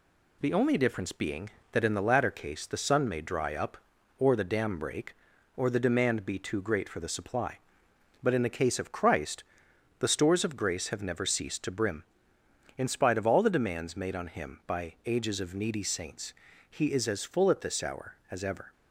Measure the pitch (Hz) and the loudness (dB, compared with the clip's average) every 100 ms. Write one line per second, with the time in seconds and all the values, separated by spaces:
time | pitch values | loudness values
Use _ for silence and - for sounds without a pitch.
0 | _ _ _ _ 143 170 285 254 123 - | _ _ _ _ 0 2 4 4 2 0
1 | 90 - 87 73 101 - _ 120 110 104 | -8 -4 -4 -4 -10 -14 _ 0 2 2
2 | 101 131 117 - 73 76 - - - 143 | 4 4 4 -2 -10 -10 -8 -6 2 2
3 | 131 80 76 85 76 76 101 - _ _ | 2 -4 -4 -4 -2 -4 -6 -8 _ _
4 | _ _ 135 117 90 107 110 85 76 92 | _ _ 4 4 2 0 0 -2 -6 -6
5 | - - _ _ _ - 127 123 123 120 | -12 -20 _ _ _ -2 0 4 4 4
6 | 123 110 98 95 - 104 101 104 - 92 | 2 0 -4 -6 -4 -4 0 -2 -2 -8
7 | 82 - - 123 101 - _ _ _ _ | -6 -8 -4 -4 -4 -8 _ _ _ _
8 | _ _ 127 123 120 - 127 - - - | _ _ 2 2 0 2 0 0 -6 2
9 | 214 104 76 - - _ _ _ _ _ | 4 4 0 -10 -16 _ _ _ _ _
10 | 123 - 151 175 185 123 101 90 - 107 | 0 4 6 4 0 0 -2 0 -4 -4
11 | 98 - 95 - 71 - - 92 110 76 | -4 -2 -2 -2 -4 -6 -6 -2 -2 -2
12 | _ _ _ _ _ _ - - 127 - | _ _ _ _ _ _ -20 -6 -4 4
13 | 131 110 107 151 226 170 107 85 82 101 | 4 4 6 6 4 2 0 -4 -6 -6
14 | 95 92 87 - 71 65 - 87 85 _ | -6 -6 -8 -10 -12 -12 -6 -6 -6 _
15 | - 117 110 98 90 98 110 110 95 - | -2 -2 -2 -4 -6 -4 -4 -4 -4 -6
16 | 80 - - - - - _ - 151 135 | -8 -12 -16 -16 -20 -20 _ -2 0 2
17 | 113 101 - 175 190 151 - - 71 67 | 0 -2 -2 2 4 4 0 -4 -4 -6
18 | - - _ 95 98 92 - _ _ | -12 -18 _ -6 -4 -6 -10 _ _